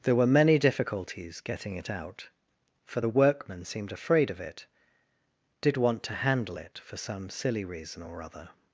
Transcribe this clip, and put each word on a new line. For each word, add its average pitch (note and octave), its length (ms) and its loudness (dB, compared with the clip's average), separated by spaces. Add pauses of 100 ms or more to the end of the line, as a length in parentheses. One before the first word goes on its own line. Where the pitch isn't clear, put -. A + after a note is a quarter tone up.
"There B2+ 120 4
were A#2+ 120 6
many D3+ 300 8
difficulties G2 840 0
getting - 340 -8
it F2+ 140 -8
out, F#2 400 -8 (560)
for - 160 -6
the A#2 100 0
workmen C3 540 2
seemed G2+ 280 -8
afraid C#3+ 380 2
of F2+ 100 -10
it, D#2 260 -12 (960)
did C#3 140 2
want A#2+ 280 2
to G#2+ 100 -8
handle A#2 440 0
it E2+ 220 -14
for - 160 -16
some G2 320 -8
silly A2 360 -4
reason F2 380 -10
or E2+ 200 -12
other." D#2+ 280 -14 (240)